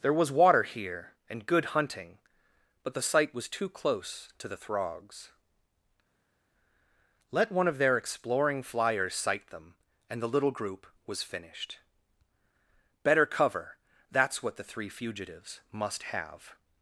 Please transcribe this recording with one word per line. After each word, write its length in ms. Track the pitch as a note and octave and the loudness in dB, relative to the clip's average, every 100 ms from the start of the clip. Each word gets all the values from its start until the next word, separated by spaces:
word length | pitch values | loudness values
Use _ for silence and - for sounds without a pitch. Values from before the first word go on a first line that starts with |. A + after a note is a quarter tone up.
There 120 | C3+ | 2
was 180 | D#3 D3+ | 2 2
water 320 | C#3 F3+ C#3 | 6 8 8
here, 500 | G#2 A#2+ F#2+ F2 - _ _ | 4 -6 -8 -8 -12 _ _
and 160 | A2+ | -10
good 320 | G2+ E3+ - D3+ | 2 2 2 -2
hunting. 400 | D3 - E2+ - _ _ _ _ _ _ | -2 -8 -14 -20 _ _ _ _ _ _
But 120 | - | -8
the 80 | C#3 | -4
site 320 | - D#3+ D3+ | 2 2 2
was 120 | A#2+ - | -4 -8
too 220 | - F#3+ | -6 -6
close 600 | - D3+ G#2+ - - - _ | -2 0 0 -4 -14 -16 _
to 80 | G#2 | -12
the 100 | G2 | -10
Throgs. 720 | - G#2 F2+ E2 G#2 - - _ _ _ _ _ _ _ _ _ _ _ _ _ _ _ _ _ _ _ _ | -4 -2 -2 -6 -14 -18 -20 _ _ _ _ _ _ _ _ _ _ _ _ _ _ _ _ _ _ _ _
Let 200 | D3+ A3 | 0 2
one 160 | F#3 F3+ | 2 2
of 100 | C#3 | 4
their 200 | C3+ B2 | 4 4
exploring 640 | - - A#2 B2 D3 C#3 | 0 -10 0 2 2 0
flyers 520 | B2 A#2 A#2 G#2+ F#2 | -4 0 2 2 -2
sight 340 | - - G2+ _ | -2 -2 -2 _
them, 280 | F2 D#2+ _ _ _ _ | -18 -18 _ _ _ _
and 120 | A#2+ | -6
the 80 | A#2 | 0
little 220 | C#3 C#3 | 2 0
group 340 | B2 G#2 F#2+ - _ - | -2 -6 -8 -16 _ -10
was 160 | G2+ | -8
finished. 580 | - F2+ E2+ - - - _ _ _ _ _ _ _ _ _ _ _ _ | -8 -10 -12 -12 -12 -14 _ _ _ _ _ _ _ _ _ _ _ _
Better 220 | C#3 D#3 D3 | 4 4 4
cover, 520 | - C#3 F2+ E2 - _ _ _ | 4 2 2 -10 -20 _ _ _
that's 320 | B2+ C3+ - | 2 2 0
what 140 | A#2 - | -6 -6
the 80 | |
three 260 | - - G2+ | -12 -8 -8
fugitives 680 | - A#2 G2+ F2+ D#2+ - - _ | -6 -8 -6 -10 -12 -16 -18 _
must 320 | G#2+ G#2 - | -4 -4 -4
have. 520 | - G2+ D#2+ D2+ - - _ _ | -6 -6 -6 -12 -20 -20 _ _